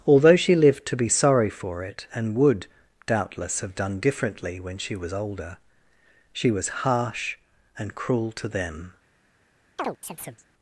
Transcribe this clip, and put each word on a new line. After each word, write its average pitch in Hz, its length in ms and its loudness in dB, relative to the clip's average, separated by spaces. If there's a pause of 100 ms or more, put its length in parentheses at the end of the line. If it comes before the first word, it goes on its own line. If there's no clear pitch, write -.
Although 151 300 8
she 180 200 4
lived 151 320 6
to - 80 -4
be 123 140 -2
sorry 127 400 4
for 90 340 -10
it - 300 -14
and 110 220 -4
would, 123 300 2 (400)
doubtless, 92 540 -2
have 98 160 -10
done 98 240 -4
differently 95 600 -2
when 92 200 -12
she - 160 -8
was 87 180 -8
older, 95 440 -8 (760)
she - 180 0
was 95 180 -2
harsh - 680 -2 (420)
and 104 160 -8
cruel 113 380 -4
to - 160 -10
them. 90 460 -8 (1700)